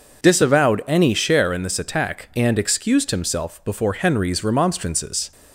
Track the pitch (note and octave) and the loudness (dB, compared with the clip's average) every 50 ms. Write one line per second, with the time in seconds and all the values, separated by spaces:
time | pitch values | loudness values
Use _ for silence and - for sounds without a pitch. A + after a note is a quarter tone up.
0 | _ - - - - F3 F3+ - D#3 B2+ C3+ D3+ D3 B2 G#2+ G2+ - - D3+ F3 | _ -20 -18 2 2 4 4 4 4 4 4 4 4 4 2 0 -2 0 2 4
1 | F3+ C3 G#2 - - - D#3+ D3+ G2+ F2 F2+ F2+ F#2 F#2+ - - - - - D#3+ | 4 4 2 0 0 2 2 2 2 2 0 -4 -4 -4 -6 -6 -8 -6 -4 -4
2 | C3 F#2 F2 - - _ - A#2+ A#2+ A#2+ A2+ G#2+ G2+ - - - - G#3+ B3+ C#4 | -4 -4 -8 -12 -16 _ -4 -2 0 2 2 0 0 -2 -4 -4 0 0 0 0
3 | - - - F#2 F2 - - E2+ D#2+ E2+ - - _ G2+ G2+ - A#2 G2+ F#2+ - | 0 0 -4 -4 -4 -4 -4 -4 -6 -6 -10 -10 _ -8 -4 -2 -2 -2 0 0
4 | - F#3 D#3 G#2+ F#2 F2+ F2+ - - G#2+ A#2 C3+ E3 F#3 F3 - - F2 D#2+ - | 0 0 2 2 0 0 -2 -2 -2 0 0 2 0 0 -2 -4 -6 -4 -4 -6
5 | D2+ - - - - - _ - - - | -6 -6 -8 -8 -8 -10 _ -20 -20 -20